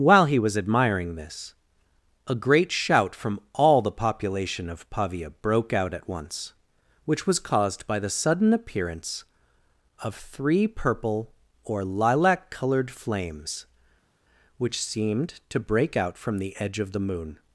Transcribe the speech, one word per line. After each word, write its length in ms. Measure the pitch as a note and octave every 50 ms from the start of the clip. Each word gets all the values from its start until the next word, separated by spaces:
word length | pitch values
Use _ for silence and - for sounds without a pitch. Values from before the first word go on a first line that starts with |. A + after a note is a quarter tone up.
While 240 | C3+ D#3+ G3+ G3 F3
he 140 | C#3+ D3 B2
was 180 | G#2+ A2 G#2
admiring 560 | G#2+ F2+ G2+ A2 B2 B2+ A2+ G2+ F#2 F2 F2 E2
this, 400 | D#2+ D#2 E2 - - - - _ _ _ _ _ _ _ _ _ _ _ _ _ _ _
a 80 | - C3
great 380 | A#2+ - B2 C#3+ D#3+ F#3 -
shout 420 | - - - - E3+ B2+ G2+ F#2 -
from 260 | - - A2+ G2+ G2+ _ _ -
all 300 | - C#3+ D#3 D3+ C3 G#2
the 80 | G#2
population 760 | - - A2+ A2+ G#2+ - - G2 F#2+ G2 F#2+ F2+ - - F2+
of 220 | E2+ E2+ - - _
Pavia 400 | - A2 G#2 F2+ F#2 F2 E2 D2+
broke 440 | D2+ _ - G#2+ A2 A#2 A2+ - A#2
out 200 | G2+ F#2 F2+ F2
at 160 | E2+ - -
once, 440 | F#2 E2 D2 D#2 - - - - _ _ _ _ _ _ _ _ _ _ _
which 220 | - D#3 - -
was 100 | F#3+ F3+
caused 480 | - - - - A2 G2+ G2 - - -
by 140 | - A2 G#2
the 100 | G2+ G2
sudden 420 | - - - D#3 E3 F3+ G#3+ G#3+
appearance 760 | A3+ A3+ A#3 - - G#2 F2+ F2 E2 E2 - - - - - _ _ _ _ _ _ _ _ _ _ _ _ _ _ -
of 140 | - A2+ G2
three 500 | - - - - - C3+ D3 E3 G3 G#3+
purple 640 | A3 A3 - - C3+ A2 - - A2+ G#2+ A2 A2+ - _ _ _ _ _ _ _
or 220 | - A2 G2+ G2
lilac 640 | F#2+ F#2+ G2+ A2 A#2 B2 D3 F3 F#3+ F#3 F3+ - _
coloured 400 | - - C3 C3 C3+ C3+ B2+ B2+
flames, 760 | - - - A#2+ G#2+ G2 F2+ E2+ D#2 D2+ D#2 - - - - _ _ _ _ _ _ _ _ _ _ _ _ _ _ _ _ _ _ _
which 260 | B2 A#2 - - -
seemed 560 | - - A2 G#2+ G#2+ G#2+ A#2 D#3+ F3 - - _ _
to 100 | -
break 380 | C3+ G#2 - G#2+ A2+ C#3+ D#3+ -
out 220 | A#2 F#2 F2+ -
from 220 | - - A#2+ G#2+ G2
the 160 | F#2+ F#2+ -
edge 220 | - G#2 G2 G2 G#2
of 120 | G#2 F#2
the 80 | F#2+ G2+
moon. 380 | G2 G2 F#2 E2+ D#2+ D#2 D#2 _ _ _